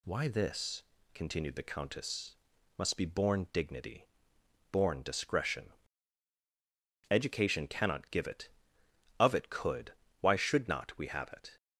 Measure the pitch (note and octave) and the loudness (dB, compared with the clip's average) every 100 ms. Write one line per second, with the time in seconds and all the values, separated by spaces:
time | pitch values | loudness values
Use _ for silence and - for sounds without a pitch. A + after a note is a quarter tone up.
0 | - G#2 D3+ A2 G2 - - - _ _ | -6 -4 0 0 0 -2 -6 -6 _ _
1 | _ - D#2+ E2 D2+ C2+ - - C#2+ - | _ -6 -4 -2 -2 -6 -6 -6 -6 -8
2 | - - - - _ _ _ - F2+ - | -8 -8 -10 -18 _ _ _ -4 -4 0
3 | F2 E2+ G2+ G2+ F2+ - D2+ C2 - G2+ | 0 2 4 4 2 -2 -2 -6 -10 -14
4 | - _ _ _ _ _ _ F#2+ F#2+ C#2 | -20 _ _ _ _ _ _ 2 2 0
5 | C2 - - E2+ - - - - _ _ | -4 -6 0 0 0 -6 -10 -20 _ _
6 | _ _ _ _ _ _ _ _ _ _ | _ _ _ _ _ _ _ _ _ _
7 | _ G#2 C3+ - G2+ - D2 - G#2 C#2+ | _ 2 2 0 0 0 -4 -2 0 -2
8 | - - D#2 - - _ _ _ _ _ | -2 -2 -2 -10 -16 _ _ _ _ _
9 | _ _ B2+ F#2 - - - B1+ - - | _ _ 6 6 -2 -2 -2 -2 -8 -20
10 | _ _ F#2+ G2 - D3 A#2 C#2 - - | _ _ 4 4 4 2 2 -4 -4 -10
11 | C#2+ C#2+ C2 - - - _ | -6 -6 -8 -12 -18 -20 _